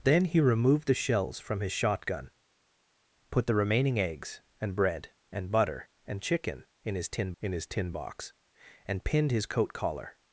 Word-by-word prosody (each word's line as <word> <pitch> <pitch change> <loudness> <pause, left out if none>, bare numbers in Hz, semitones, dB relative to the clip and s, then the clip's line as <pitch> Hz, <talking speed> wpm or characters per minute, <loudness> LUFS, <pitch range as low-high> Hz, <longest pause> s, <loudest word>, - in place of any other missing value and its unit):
Then 160 +7 +6
he 170 -1 +4
removed 135 +2 +5
the 135 - +7
shells 110 -7 0
from 105 -2 -4
his 95 -2 -2
shotgun, - - -1 1.0
put 125 -2 +1
the 115 - +3
remaining 110 +4 +3
eggs 80 -6 -4 0.2
and 105 -3 -3
bread 95 -5 0 0.2
and 95 0 -6
butter 110 0 +2 0.2
and 100 -1 -6
chicken 170 +5 -2 0.2
in 110 - -3
his 90 -3 -3
tin 95 -2 -3
in 100 -3 -3
his 85 -3 -4
tin 90 -5 -3
box, - - -8 0.5
and 95 -1 -3
pinned 150 -2 +2
his 110 -4 +1
coat - - 0
collar. - - -5
110 Hz, 175 wpm, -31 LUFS, 95-130 Hz, 1.0 s, the